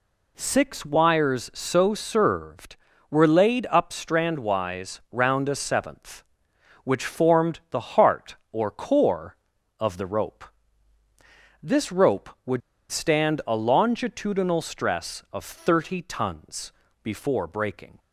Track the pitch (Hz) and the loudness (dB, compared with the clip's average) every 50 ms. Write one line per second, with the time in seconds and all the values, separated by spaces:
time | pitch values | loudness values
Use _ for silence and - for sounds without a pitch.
0 | _ _ _ _ _ _ _ - - - - 262 285 - - - - 147 143 156 | _ _ _ _ _ _ _ -10 -8 0 0 0 0 0 -4 -14 -8 -2 2 4
1 | 160 165 165 160 151 135 131 123 - - - - - - - 175 185 202 214 - | 4 4 4 4 2 0 0 -2 -6 -10 -12 -12 -8 0 2 2 4 4 0 -4
2 | - - - 220 208 139 98 82 78 78 76 - - - - _ _ _ _ _ | -8 -2 0 2 2 2 2 0 -6 -12 -18 -20 -20 -20 -20 _ _ _ _ _
3 | _ _ 143 151 160 160 156 175 196 220 247 - 107 - 143 170 170 - - - | _ _ 2 4 4 6 6 6 6 4 2 -2 -4 2 2 2 2 0 -14 -14
4 | - - 160 165 165 170 165 147 117 104 98 95 90 90 90 90 95 - - - | -6 -2 -2 0 0 0 -4 -4 -2 -2 -2 0 -2 -4 -6 -8 -10 -12 -14 -18
5 | _ _ - 117 123 131 135 135 139 139 139 - - - 135 110 - 78 71 _ | _ _ -2 0 2 2 2 0 0 -2 -4 -4 -4 -2 -2 -2 -2 -4 -16 _
6 | _ - - - _ _ _ _ _ _ _ _ _ _ - _ _ 127 131 123 | _ -20 -20 -20 _ _ _ _ _ _ _ _ _ _ -20 _ _ -2 -2 -2
7 | - - - - 170 165 170 165 165 165 156 - _ _ - 123 - - - - | -2 -12 -2 2 4 6 6 4 4 0 -4 -8 _ _ -8 -8 -8 0 4 6
8 | 202 120 85 - _ - - _ _ _ - 113 110 101 - - - - 277 294 | 6 6 4 2 _ -20 -20 _ _ _ -4 -4 -4 -4 -4 -10 -4 0 2 4
9 | 254 117 90 80 80 90 - _ _ _ _ _ _ _ _ _ 110 110 87 90 | 4 2 0 -2 -8 -16 -20 _ _ _ _ _ _ _ _ _ -4 -4 -2 -4
10 | 101 87 101 107 98 - _ _ - - _ _ _ _ _ _ _ _ _ _ | -8 -4 -2 -2 -2 -2 _ _ -20 -20 _ _ _ _ _ _ _ _ _ _
11 | _ _ _ _ _ - - - - _ _ _ - 151 175 196 - - 185 180 | _ _ _ _ _ -20 -20 -20 -20 _ _ _ -4 0 0 0 0 -2 2 4
12 | 190 139 101 92 _ - - _ _ 127 127 123 _ _ _ _ _ _ - - | 4 4 4 2 _ -16 -20 _ _ -4 -4 -4 _ _ _ _ _ _ -10 -4
13 | - 165 156 151 156 156 156 139 - 117 113 110 110 117 127 160 208 233 233 - | 0 0 2 2 2 0 0 -2 -2 -4 -2 0 2 2 4 4 4 2 0 -2
14 | - 233 _ - - 208 202 190 190 180 170 165 - - - - 131 104 90 85 | -4 -8 _ -6 -6 -4 -2 -2 -2 0 -2 -2 -4 -6 -8 -4 -4 -2 -2 -4
15 | - - - - _ _ - 101 - - - - - - 170 165 151 - 190 180 | -6 -10 -14 -14 _ _ -12 -12 -12 -12 -20 -4 0 2 2 2 0 -4 -10 -10
16 | - - - - 117 98 82 76 - _ - - - - _ _ _ _ _ _ | -8 -12 -6 -4 -4 -4 -4 -8 -16 _ -14 -14 -14 -14 _ _ _ _ _ _
17 | _ 113 101 - - 143 135 107 87 82 92 107 107 104 - - - - - - | _ -8 -8 -6 -4 -4 -2 -2 -4 -6 -6 -6 -6 -6 -6 -12 -20 -20 -20 -20
18 | _ _ | _ _